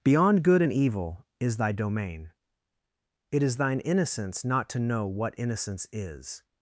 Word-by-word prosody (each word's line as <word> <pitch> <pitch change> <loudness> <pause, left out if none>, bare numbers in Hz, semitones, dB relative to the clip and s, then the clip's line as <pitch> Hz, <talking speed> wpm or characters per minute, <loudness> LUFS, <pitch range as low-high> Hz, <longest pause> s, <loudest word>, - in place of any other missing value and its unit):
Beyond 180 +8 +6
good 180 +1 +6
and 165 -5 +4
evil 100 -11 -1 0.2
is 120 -3 0
thy 110 -2 0
domain. 100 -7 -5 1.0
It 145 0 +2
is 130 -4 +1
thine 135 -2 0
innocence 145 - -1
not 130 +1 0
to 125 - -4
know 115 -3 -1
what 110 +4 -4
innocence 110 -5 -4
is. 80 -11 -10
115 Hz, 155 wpm, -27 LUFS, 100-135 Hz, 1.0 s, Beyond